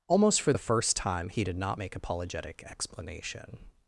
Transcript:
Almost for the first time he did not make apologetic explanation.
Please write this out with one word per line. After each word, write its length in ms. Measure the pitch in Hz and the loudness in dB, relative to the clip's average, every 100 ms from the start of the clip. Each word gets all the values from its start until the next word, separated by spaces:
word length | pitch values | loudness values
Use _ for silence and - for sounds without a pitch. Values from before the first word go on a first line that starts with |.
| - | 6
Almost 340 | 180 214 - | 6 8 6
for 120 | - | 4
the 80 | 135 | 2
first 380 | - 113 - - | 2 2 2 0
time 320 | 101 90 90 | 0 -2 -2
he 160 | - | -2
did 120 | 95 90 | -2 -2
not 220 | 95 104 | -2 -4
make 200 | 92 - | -6 -8
apologetic 680 | - 87 87 82 78 - - | -4 -4 -4 -6 -10 -14 -16
explanation. 920 | - - - 87 82 - - - 120 - _ | -10 -10 -8 -12 -10 -10 -12 -14 -16 -18 _